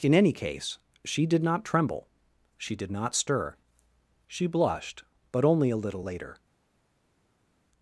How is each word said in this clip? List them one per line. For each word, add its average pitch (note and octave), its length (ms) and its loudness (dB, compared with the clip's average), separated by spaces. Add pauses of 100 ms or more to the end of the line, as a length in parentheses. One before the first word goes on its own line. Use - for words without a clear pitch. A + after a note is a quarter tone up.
In D3 120 4
any F#3 180 6
case, - 460 -8 (260)
she D#3+ 220 -2
did E3 160 2
not E3 200 0
tremble, - 440 -2 (500)
she - 180 -8
did F#2+ 140 -8
not G#2 240 -4
stir. G2 420 -2 (720)
She - 220 -4
blushed, D#3+ 560 0 (280)
but B2+ 140 2
only D#3 240 6
a A#2 80 0
little G2 260 -6
later. F2+ 380 -10 (1400)